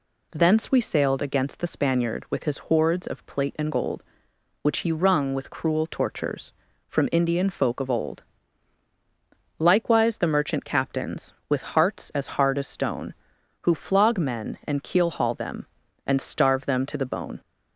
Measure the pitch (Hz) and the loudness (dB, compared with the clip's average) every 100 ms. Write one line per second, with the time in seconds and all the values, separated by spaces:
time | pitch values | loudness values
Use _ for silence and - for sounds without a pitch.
0 | _ _ _ 147 170 220 - 262 - 151 | _ _ _ 2 4 4 4 0 2 2
1 | 139 135 143 135 135 - 175 - 139 127 | 2 0 0 0 -2 -4 -8 -2 0 2
2 | 120 110 - 135 - 139 - 160 160 180 | 0 -4 -4 -4 -2 -6 0 2 2 0
3 | - - - - 143 - 151 131 - - | -4 -10 -6 -4 -4 -2 -2 -2 -2 -6
4 | _ _ _ _ _ _ 147 - 165 156 | _ _ _ _ _ _ -2 0 -2 2
5 | 190 170 135 135 - - 165 156 160 - | 2 2 0 -4 -6 -4 -2 -2 -4 -2
6 | 120 - - - - _ _ _ _ - | -4 -2 -6 -8 -12 _ _ _ _ 0
7 | 147 170 170 170 190 - 127 - 127 120 | 2 2 2 0 -2 0 -2 0 -2 -2
8 | 73 - _ _ _ _ _ _ _ _ | -2 -8 _ _ _ _ _ _ _ _
9 | _ _ _ _ _ _ 160 208 - 226 | _ _ _ _ _ _ 2 2 2 2
10 | 226 - 165 147 147 147 - 139 131 127 | 2 0 0 0 0 -4 -2 -2 -2 -4
11 | 87 - - _ _ 143 - 160 180 - | -6 -8 -12 _ _ -2 2 2 2 0
12 | - 147 - - 135 135 139 - 127 73 | -6 -6 -4 0 2 2 -6 -4 -4 -2
13 | 85 - _ _ _ _ - 165 - 190 | -8 -12 _ _ _ _ -2 -2 0 2
14 | 214 202 139 117 107 - - 143 - 185 | 2 2 -2 -2 -6 -8 -4 -4 0 0
15 | 170 - 120 120 101 - - _ _ _ | 0 0 -2 -2 -6 -8 -12 _ _ _
16 | - 135 - - 135 135 139 127 131 139 | -2 -2 -2 2 2 2 0 -2 -2 -4
17 | 127 92 71 - _ _ _ | -4 -4 -6 -10 _ _ _